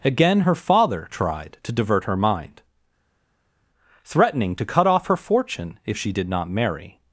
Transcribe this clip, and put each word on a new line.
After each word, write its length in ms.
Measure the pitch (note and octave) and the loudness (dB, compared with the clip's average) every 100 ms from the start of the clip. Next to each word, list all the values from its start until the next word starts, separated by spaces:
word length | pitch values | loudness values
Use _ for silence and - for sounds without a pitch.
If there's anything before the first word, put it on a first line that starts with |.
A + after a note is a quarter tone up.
Again 380 | - C3 E3 G3+ | -2 2 2 4
her 160 | F3+ | 2
father 540 | E3 - G#3+ G#3+ F2+ E2 | 0 2 2 2 -2 -8
tried 460 | - F2 D#2 D#2+ - | -4 -4 -4 -10 -14
to 80 | - | -6
divert 320 | A#2+ G#2+ G2+ | -2 2 0
her 120 | - F#2+ | 0 0
mind, 460 | G#2+ F#2 D2+ - _ _ _ _ _ _ _ _ _ _ _ _ _ _ | 0 0 -6 -20 _ _ _ _ _ _ _ _ _ _ _ _ _ _
threatening 520 | - D3+ - C#3+ F#2+ F2+ | -2 2 4 2 -2 -2
to 80 | A#2 | 0
cut 220 | - F#3 | 2 4
off 200 | F#3 - | 2 0
her 80 | F3+ | -4
fortune 640 | - A3+ B3+ - E3+ - - | 0 -2 -2 -8 -10 -10 -8
if 100 | G#2 | -6
she 160 | G#2 | -4
did 180 | F#2+ F#2 | -4 -2
not 220 | F2+ E2+ | -2 -2
marry. 500 | G2 A#2 D#2 F2+ _ _ | -2 -2 -4 -12 _ _